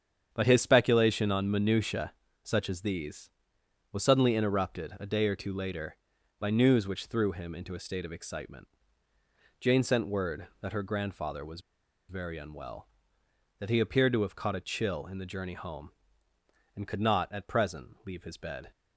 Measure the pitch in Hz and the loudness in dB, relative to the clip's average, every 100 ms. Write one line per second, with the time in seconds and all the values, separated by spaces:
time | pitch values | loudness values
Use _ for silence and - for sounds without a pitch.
0 | _ _ _ - 113 123 - 127 113 117 | _ _ _ 0 6 6 8 6 8 6
1 | 113 - 104 98 98 104 104 110 101 110 | 6 4 0 2 2 2 4 2 2 -6
2 | - _ _ _ - 110 - 90 101 92 | -6 _ _ _ -2 -2 -2 -4 -4 -4
3 | 76 - - _ _ _ _ _ _ 104 | -6 -10 -20 _ _ _ _ _ _ -2
4 | - 135 123 110 104 98 92 - 80 87 | 4 6 6 4 2 0 -2 -6 -10 -10
5 | 101 107 107 98 101 95 95 82 78 - | -4 0 0 0 -6 -4 -6 -6 -10 -12
6 | _ _ _ _ 104 110 127 123 95 95 | _ _ _ _ 0 6 6 6 2 -8
7 | - 113 104 87 85 82 87 90 - 92 | -4 -2 0 -2 -8 -10 -10 -10 -6 -8
8 | 85 82 - 82 67 65 - _ _ _ | -8 -12 -10 -10 -10 -16 -20 _ _ _
9 | _ _ _ _ _ _ 123 131 123 120 | _ _ _ _ _ _ 4 4 4 0
10 | 95 101 90 78 95 _ 98 104 101 107 | 0 -2 -2 -6 -12 _ -6 -6 -4 -4
11 | 101 - 76 73 76 85 _ _ _ _ | -4 -4 -6 -6 -10 -14 _ _ _ _
12 | _ 92 87 80 76 73 64 53 - _ | _ -10 -8 -8 -12 -12 -12 -12 -18 _
13 | _ _ _ _ _ _ 98 117 107 131 | _ _ _ _ _ _ 0 2 4 4
14 | 131 120 101 - 107 92 - - 107 80 | 4 2 -2 -2 -4 -4 -6 -4 -2 -2
15 | 92 95 92 95 92 87 90 76 78 _ | -6 -10 -8 -8 -8 -8 -10 -10 -14 _
16 | _ _ _ _ _ _ _ - 101 101 | _ _ _ _ _ _ _ -12 -8 0
17 | 110 98 85 101 - 120 98 80 62 - | 2 2 0 -8 -2 0 0 -4 -16 -16
18 | - 90 85 - 82 65 - _ _ | -14 -12 -12 -12 -10 -10 -12 _ _